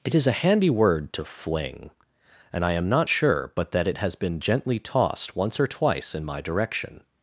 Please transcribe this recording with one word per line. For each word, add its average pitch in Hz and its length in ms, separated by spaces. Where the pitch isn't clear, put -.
It 120 120
is 147 100
a 131 60
handy 190 380
word 95 440
to 78 100
fling, 76 680
and 87 140
I 87 60
am 87 180
not 139 200
sure 78 480
but - 180
that 87 140
it 92 100
has 95 180
been 85 240
gently 117 400
tossed - 560
once 101 240
or 139 80
twice 95 480
in 78 100
my 73 160
direction. - 600